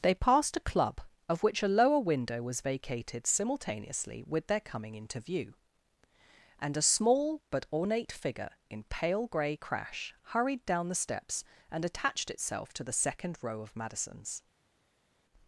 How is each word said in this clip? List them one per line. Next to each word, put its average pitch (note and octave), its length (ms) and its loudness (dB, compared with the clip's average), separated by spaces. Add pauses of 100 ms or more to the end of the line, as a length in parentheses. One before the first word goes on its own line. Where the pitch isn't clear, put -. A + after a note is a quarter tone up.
They F#3 140 4
passed - 420 4
a - 80 -6
club, - 360 2 (280)
of E3 140 2
which G#3 180 4
a G#3 60 2
lower A#3+ 320 6
window B2+ 420 0
was B2 200 -4
vacated B2+ 680 -4
simultaneously A#2 960 -2
with D#3 220 -2
their G#3 120 2
coming A2 360 -8
into A2 240 -8
view; B2+ 340 -4 (1040)
and C#3+ 160 -2
a D3+ 60 2
small C#4 720 4
but C3+ 200 -2
ornate G3+ 400 0
figure - 380 -6 (180)
in G#2+ 180 -10
pale G3 420 0
gray D3+ 280 0
crash - 600 -6 (140)
hurried B3+ 360 0
down F3 240 0
the F3+ 60 -2
steps - 480 -4 (260)
and D#3+ 160 -4
attached - 460 -2
itself - 420 -6
to - 100 -8
the A#2+ 140 -2
second E3 460 -2
row A2+ 180 -6
of A2 140 -12
Madisons. - 680 -8 (1080)